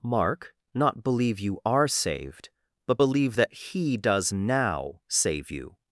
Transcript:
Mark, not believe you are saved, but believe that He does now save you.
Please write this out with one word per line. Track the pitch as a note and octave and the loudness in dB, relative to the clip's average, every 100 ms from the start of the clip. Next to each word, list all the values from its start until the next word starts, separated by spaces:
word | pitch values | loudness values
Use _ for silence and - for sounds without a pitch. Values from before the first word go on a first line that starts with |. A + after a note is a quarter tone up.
Mark, | A#2+ A#2+ F2+ E3 - _ _ | 0 2 2 -2 -10 _ _
not | B2 C#3+ - | 0 0 0
believe | C3+ B2 A#2+ G2+ | -2 0 0 0
you | G2+ G2 | -4 -2
are | A2 C3 C#3+ | 0 2 2
saved, | - - C#2+ C2+ - - _ _ _ - | 0 -2 -4 -8 -14 -20 _ _ _ -2
but | B2 | 2
believe | C#3 C#3 C3+ A2+ | 4 4 2 2
that | - | 0
He | - - F#3+ D#3+ A#2+ | -2 -8 -4 -2 0
does | G#2+ G2 F#2 | 2 2 0
now | G2 G2+ C3+ A#2 D2+ C#2 - _ | -2 0 2 0 -2 -6 -12 _
save | - - D2+ C#2 | 0 0 -2 -6
you. | D2 B1+ _ _ | -10 -10 _ _